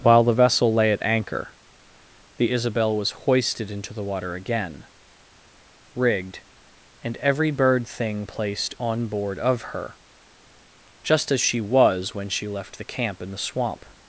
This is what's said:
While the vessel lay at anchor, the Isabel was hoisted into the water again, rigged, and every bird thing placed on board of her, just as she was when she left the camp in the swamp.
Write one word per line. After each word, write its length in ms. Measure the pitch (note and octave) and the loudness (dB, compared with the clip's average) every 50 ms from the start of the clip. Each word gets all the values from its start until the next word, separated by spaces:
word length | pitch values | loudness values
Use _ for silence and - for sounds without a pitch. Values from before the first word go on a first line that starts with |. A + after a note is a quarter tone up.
| - | 8
While 200 | A#2 A#2 A#2 A#2 | 8 8 8 8
the 100 | A#2+ A2+ | 6 6
vessel 400 | A#2+ B2 B2+ - - B2 A2+ A2 | 6 4 4 4 2 2 2 4
lay 180 | A2+ A2 A2 | 4 4 2
at 120 | G#2 - - | 2 0 0
anchor, 460 | G#2+ A2+ A2 G#2+ - - - - - - - - - - - - - - - - - - - - - - | 0 0 0 -2 -4 -6 -8 -8 -10 -14 -20 -20 -20 -20 -20 -20 -20 -20 -20 -20 -20 -20 -20 -20 -20 -2
the 140 | - B2 A2 | -2 0 0
Isabel 460 | B2 A#2+ A#2 A#2+ G#2+ A#2 A2+ A2 A2 | 0 0 -2 -2 0 0 0 0 0
was 140 | G#2+ G2+ - | 0 -2 -4
hoisted 580 | - - - - C3 C3 B2 - - - A2 G2 | -8 -4 0 2 2 2 2 0 -4 -6 -6 -6
into 240 | G#2 G2+ G2+ - A2 | -6 -10 -10 -8 -8
the 80 | A2 G2+ | -6 -6
water 300 | G2 G2 F#2+ F2+ F2+ F2 | -4 -4 -4 -4 -6 -8
again, 520 | F#2 G2 B2 A#2 A2+ G2 F2 D2 C2+ - - _ - - - - _ - _ - - - - - - - - - - _ - - | -8 -4 -4 -2 -2 -2 -6 -10 -14 -18 -20 _ -20 -20 -20 -20 _ -20 _ -20 -20 -20 -20 -20 -20 -20 -20 -20 -20 _ -12 -4
rigged, 440 | B2 B2+ A#2+ A2 F#2+ F#2 F#2+ - - - - - - - - - _ - _ - - - | 0 2 2 2 2 -2 -6 -12 -16 -20 -20 -20 -20 -20 -20 -20 _ -20 _ -20 -10 -8
and 140 | A#2 A2+ - | -8 -8 0
every 300 | - C#3+ C#3 C#3+ D#3 D#3 | 0 0 2 2 0 0
bird 360 | D3 C3+ C3+ C3 C3 B2+ A#2+ | 2 2 4 4 4 2 0
thing 380 | - - - A#2+ A2 G#2+ G#2 G#2 | -4 -6 -4 -4 -2 -2 -4 -6
placed 480 | - - - G#2+ G#2 G2+ - - - - - | -8 -6 -4 -4 -4 -4 -4 -6 -8 -6 -4
on 280 | B2+ A#2 A2+ A#2 A#2+ | -4 -2 -2 -2 -2
board 300 | G#2+ G#2+ G#2 G2+ G2+ G2 D#2+ | -2 -2 -4 -2 -4 -4 -2
of 220 | E2+ B2+ B2+ A#2 - - - | 0 0 0 0 -4 -10 -8
her, 220 | G2 - - - - - - - _ - _ - - - - - - - - _ - - - - - - | -8 -8 -10 -12 -18 -20 -20 -20 _ -20 _ -20 -20 -20 -20 -20 -20 -20 -20 _ -20 -20 -20 -20 -16 0
just 280 | - D#3 D3+ - - | 0 0 2 2 0
as 100 | C#3+ B2 | 0 0
she 180 | - - - A#2 | 0 -2 -2 -2
was 540 | G#2+ G2+ A#2 C3+ B2+ G#2+ F#2 F#2 F#2 F#2 - | -2 2 6 6 6 6 6 2 -4 -6 -6
when 160 | G2+ G2+ G2+ | -8 -6 -6
she 180 | - - G#2+ | -6 -6 -6
left 300 | G#2 G2+ G2 F#2+ - - | -6 -6 -8 -8 -10 -14
the 60 | - G2+ | -14 -12
camp 360 | - - - A#2+ G#2+ F#2+ - | -10 -6 -6 -4 -4 -6 -8
in 100 | F#2 F#2+ | -10 -10
the 60 | F#2+ | -8
swamp. 460 | F#2 - - - C3 B2 A2 E2+ - - - - - - | -8 -8 -6 -4 -4 -4 -4 -4 -8 -14 -20 -20 -20 -20